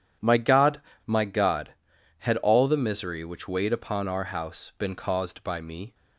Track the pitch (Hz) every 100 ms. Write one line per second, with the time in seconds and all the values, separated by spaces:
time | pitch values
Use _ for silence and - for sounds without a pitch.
0 | _ _ 113 117 117 135 147 147 _ _
1 | - 110 104 104 95 78 76 _ _ _
2 | _ _ 117 113 104 113 135 151 117 101
3 | 92 82 82 85 - 92 104 113 - 101
4 | 98 95 92 90 82 - - _ 98 92
5 | - 92 92 - - 85 82 82 110 _
6 | _